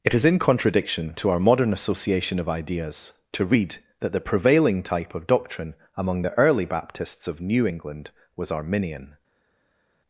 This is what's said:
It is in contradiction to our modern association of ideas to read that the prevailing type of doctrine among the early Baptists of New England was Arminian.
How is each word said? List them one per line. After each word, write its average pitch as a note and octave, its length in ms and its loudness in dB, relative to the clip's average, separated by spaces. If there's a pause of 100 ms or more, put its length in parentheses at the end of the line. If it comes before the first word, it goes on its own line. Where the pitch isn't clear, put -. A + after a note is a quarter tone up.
It - 120 4
is A#2 100 4
in F3 140 4
contradiction F#2+ 760 0
to - 120 0
our F2+ 100 2
modern A2+ 340 4
association F#2 680 0
of E2+ 100 -4
ideas E2 640 -4 (200)
to G2+ 120 -2
read G2 300 0 (240)
that F#2+ 120 -4
the - 160 -4
prevailing A#2 540 4
type E2+ 320 -4
of E2 140 -8
doctrine E2 480 -2 (200)
among F#2 280 -2
the F2 160 -2
early B2+ 260 4
Baptists - 640 -6
of D#2+ 140 -8
New A2 260 0
England D2+ 460 -8 (240)
was F2 160 -4
Arminian. D#2 680 -4 (920)